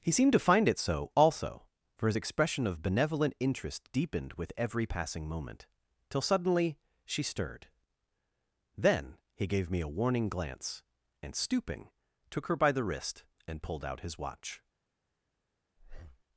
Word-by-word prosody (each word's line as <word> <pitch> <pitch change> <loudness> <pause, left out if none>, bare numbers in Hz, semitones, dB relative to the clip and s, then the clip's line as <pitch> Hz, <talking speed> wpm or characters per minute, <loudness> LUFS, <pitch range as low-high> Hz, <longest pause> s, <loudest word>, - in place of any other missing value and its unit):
He 170 - +1
seemed 260 +10 +7
to - - +8
find 210 +4 +6
it - - +4
so 75 -4 -1
also, 155 +1 +4 0.3
for 110 - -1
his 110 0 +2
expression 150 +3 +1
of 90 -6 -3
benevolent 150 - +2
interest 130 +1 -3
deepened 130 - -2
with - - -8
every 115 -1 -1
passing 85 -5 -5
moment, 80 -3 -9 0.4
till 135 - -1
suddenly 175 -2 +2 0.2
she - - -2
stirred; - - -5 1.1
then - - +3 0.2
he - - -2
gave 95 -3 -1
me 90 -2 -1
a 75 -3 -6
warning 115 +2 +1
glance, 85 -9 -6 0.4
and - - -11
stooping, 250 -2 -2 0.4
took - - -6
her 170 - +2
by 150 -2 +6
the 135 -3 -1
wrist 95 - -5 0.2
and 80 -2 -9
pulled 85 -4 -7
out 65 0 -6
his 85 -2 -8
watch. - - -9
115 Hz, 150 wpm, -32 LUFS, -, 1.1 s, to